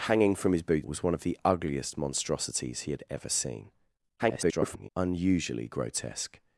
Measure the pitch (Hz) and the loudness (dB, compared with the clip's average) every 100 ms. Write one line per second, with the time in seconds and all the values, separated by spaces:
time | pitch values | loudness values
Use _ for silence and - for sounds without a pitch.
0 | - 110 101 98 98 87 82 78 67 73 | 4 6 6 4 4 2 4 0 0 -2
1 | 87 85 90 - 92 90 78 69 - - | 0 0 -2 0 2 2 0 -4 -4 -4
2 | 69 67 - 69 - - 62 60 - 69 | -4 -2 -2 -2 -2 -4 -4 -6 -6 -6
3 | - 71 - - - 55 50 _ _ _ | -6 -10 -2 -2 -2 -6 -12 _ _ _
4 | _ _ 113 - 87 80 - - 98 - | _ _ 0 4 0 2 -2 -2 -8 -2
5 | 90 87 92 90 - 58 58 69 58 - | 0 2 4 4 2 -6 -6 -4 -4 -4
6 | 58 50 - - _ | -8 -8 -10 -12 _